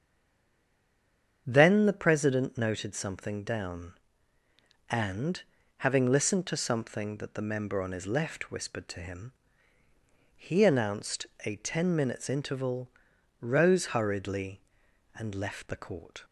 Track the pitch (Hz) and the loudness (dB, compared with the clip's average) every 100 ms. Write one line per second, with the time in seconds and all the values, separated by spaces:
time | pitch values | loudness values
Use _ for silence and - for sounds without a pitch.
0 | _ _ _ _ _ _ _ _ _ _ | _ _ _ _ _ _ _ _ _ _
1 | _ _ _ _ - 127 165 208 208 190 | _ _ _ _ 2 8 8 8 4 4
2 | 170 156 147 127 131 - 113 107 104 - | 2 4 4 2 -2 0 0 0 -6 -6
3 | 101 92 110 104 101 113 92 87 87 - | -6 -6 -6 -6 -4 -4 -4 -8 -12 -18
4 | _ _ _ _ _ _ _ _ _ 117 | _ _ _ _ _ _ _ _ _ -2
5 | 104 95 151 185 - _ _ _ 139 135 | -2 -4 -6 -6 -12 _ _ _ 2 4
6 | 123 139 - 196 180 151 - 117 110 - | 4 4 4 0 -2 -6 -2 -2 -2 -8
7 | 104 104 104 - 107 107 104 101 92 92 | -8 -8 -10 -6 -4 -4 -2 -4 -4 -6
8 | 92 127 160 - - 101 - 98 - - | -4 -4 -4 -10 -10 -10 -10 -12 -12 -12
9 | 87 90 117 _ _ _ _ _ _ _ | -12 -12 -14 _ _ _ _ _ _ _
10 | _ _ _ _ - 170 208 135 104 104 | _ _ _ _ -2 4 6 6 0 -4
11 | - - - _ - 104 - 160 180 165 | -8 -8 -10 _ -8 -8 -6 -2 0 2
12 | 131 - - 139 - 131 131 127 127 _ | 0 -2 -4 -4 -4 -4 -4 -4 -8 _
13 | _ _ _ _ 117 139 175 185 - 117 | _ _ _ _ 0 4 6 4 2 0
14 | 107 101 101 98 95 98 _ _ _ _ | 0 -2 -2 -4 -6 -10 _ _ _ _
15 | _ - 113 98 101 - - - - 87 | _ -10 -6 -4 -6 -8 -12 -12 -10 -12
16 | - - - | -12 -20 -20